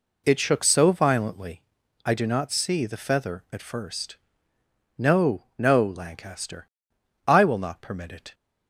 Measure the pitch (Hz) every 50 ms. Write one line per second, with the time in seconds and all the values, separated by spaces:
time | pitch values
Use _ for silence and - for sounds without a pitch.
0 | _ _ _ _ _ 139 139 - - - 156 - - - - 143 147 180 185 -
1 | 156 143 131 120 107 110 - 98 95 87 82 _ _ _ _ _ _ _ _ _
2 | _ 117 117 113 117 110 117 131 147 - - - - - 180 170 123 104 117 -
3 | - - 135 139 131 98 87 92 _ _ - 101 - - - 120 107 80 - -
4 | - - - _ _ _ _ _ _ _ _ _ _ _ _ _ _ _ _ -
5 | 117 139 170 190 180 147 101 87 _ _ _ - 113 131 139 127 110 98 90 87
6 | 87 85 82 - - 98 95 - - - - 87 - _ _ _ _ _ _ _
7 | _ _ _ _ _ - 147 180 208 170 120 98 95 85 82 _ - - 104 87
8 | 87 85 - 85 _ - - _ _ _ _ _ _